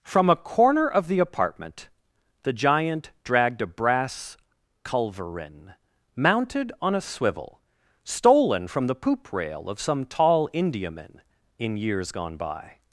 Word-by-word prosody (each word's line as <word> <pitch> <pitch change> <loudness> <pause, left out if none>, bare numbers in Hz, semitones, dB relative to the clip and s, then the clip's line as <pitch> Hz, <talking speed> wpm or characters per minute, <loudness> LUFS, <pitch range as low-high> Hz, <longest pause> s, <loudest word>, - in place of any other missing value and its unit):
From 185 -2 +3
a 170 - +8
corner 275 - +4
of 200 - +1
the 190 0 0
apartment 180 -1 -3 0.5
the 135 - 0
giant 150 +5 +1
dragged 120 -1 +2
a - - -2
brass 120 +8 -2 0.5
culverin, 85 -10 -6 0.4
mounted 245 - +1
on 190 +2 +1
a 195 - -1
swivel, - - -4 0.4
stolen 240 - +4
from 130 +3 -2
the 130 - -1
poop 275 - -3
rail - - -6
of - - -8
some 145 -4 -2
tall 160 +3 +3
Indiaman 95 - -5 0.4
in 110 -2 -4
years 100 -4 -3
gone 85 -4 -8
by. - - -9
135 Hz, 135 wpm, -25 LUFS, -, 0.5 s, a